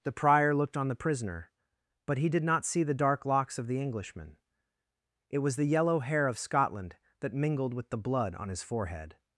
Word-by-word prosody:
The 140 - -3
prior 145 0 +6
looked 145 0 0
on 135 -1 -1
the 130 - -2
prisoner, 110 - -4 0.5
but 145 -1 -1
he 155 +5 +2
did 170 0 +1
not 165 0 +2
see 170 - +2
the 150 -2 0
dark 140 0 +1
locks 135 -1 +1
of 120 - -6
the 125 +1 -2
Englishman; 95 - -8 0.9
it 140 - -1
was 140 -2 0
the 145 - +1
yellow 160 +2 +3
hair 145 +1 +1
of 120 -4 -3
Scotland 105 - 0 0.2
that - - -5
mingled 140 -3 -1
with 120 -1 -8
the 125 - -4
blood 120 -4 -2
on 100 +2 -9
his 90 -2 -6
forehead. 85 -9 -7
135 Hz, 205 wpm, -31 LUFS, 110-145 Hz, 0.9 s, prior